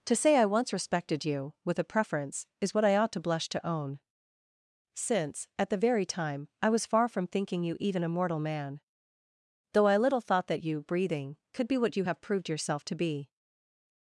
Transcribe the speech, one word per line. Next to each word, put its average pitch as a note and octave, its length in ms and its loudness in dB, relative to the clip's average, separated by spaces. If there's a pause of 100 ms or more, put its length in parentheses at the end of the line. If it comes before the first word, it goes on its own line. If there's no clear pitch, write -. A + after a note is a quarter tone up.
To A#3+ 100 2
say D4+ 220 4
I A#3 80 6
once G#3 280 0
respected F3 540 -2
you C#3+ 280 -4 (100)
with F3 140 0
a E3 60 -2
preference, D#3 600 -2 (140)
is G3 140 -2
what G#3+ 120 4
I G3 100 6
ought A3 160 2
to F#3+ 80 -6
blush E3 300 -2
to - 160 -6
own, D3 340 -4 (960)
since, - 540 -4 (100)
at G3 120 0
the G#3 80 0
very A3 280 2
time, D3 420 -6 (140)
I G#3+ 80 2
was A3 160 2
far A3+ 220 2
from F3+ 180 -2
thinking F#3+ 380 -2
you E3+ 160 -2
even F#3 220 0
a E3+ 60 0
mortal E3+ 320 0
man; D3 400 -6 (920)
though G#3 140 6
I G3+ 100 6
little B3+ 240 2
thought F#3 260 0
that E3 140 -2
you, D#3 180 -2
breathing, D3+ 560 -2 (160)
could A#3+ 160 -4
be C4+ 80 2
what A#3 220 0
you F#3 80 0
have F3 180 -2
proved G3 260 -2
yourself D3+ 380 -4
to F3 100 -4
be. D3+ 360 -4 (680)